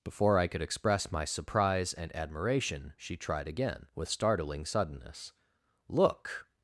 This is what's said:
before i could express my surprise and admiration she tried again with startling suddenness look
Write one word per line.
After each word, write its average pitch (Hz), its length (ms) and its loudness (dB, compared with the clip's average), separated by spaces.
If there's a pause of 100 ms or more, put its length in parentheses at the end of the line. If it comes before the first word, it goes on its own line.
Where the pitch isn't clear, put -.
before 101 360 4
i 87 80 4
could 85 140 -4
express 101 500 0
my 78 140 0
surprise 95 680 2
and 82 220 -8
admiration 78 840 -2
she - 200 -8
tried 76 300 -4
again 82 480 -4
with 82 140 -4
startling 78 560 0
suddenness 76 680 -4 (560)
look - 640 0 (140)